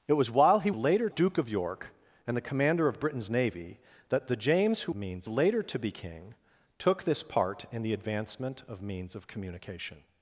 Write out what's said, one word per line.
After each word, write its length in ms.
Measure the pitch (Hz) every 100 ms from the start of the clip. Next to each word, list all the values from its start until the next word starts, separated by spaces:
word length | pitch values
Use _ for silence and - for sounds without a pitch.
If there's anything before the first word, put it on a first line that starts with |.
| -
It 60 |
was 180 | 147 117
while 280 | 120 156 208
he 120 | 160
later 340 | 110 131 202 226
Duke 240 | - 185 180
of 100 | 117
York 460 | 104 87 95 - _ _ _ -
and 100 | 120
the 60 |
commander 460 | - 135 143 170 151
of 120 | 104
Britain's 300 | 147 131 104
navy, 500 | 120 123 87 85 - _ - _
that 180 | 131 -
the 80 | 117
James 460 | 120 175 214 220
who 100 | -
means 340 | 101 98 90 110
later 340 | 113 170 233
to 160 | 202 127
be 140 | 110
king 460 | - 87 82 95 - _ _ _ _
took 260 | 180 185
this 200 | - 147
part 420 | - - 92 101 -
in 100 | 117
the 120 | 110
advancement 720 | 104 107 107 107 - 131 135 -
of 140 | 98
means 340 | 101 92 90
of 120 | 104 -
communication. 760 | 110 95 87 - 87 - 78 _ _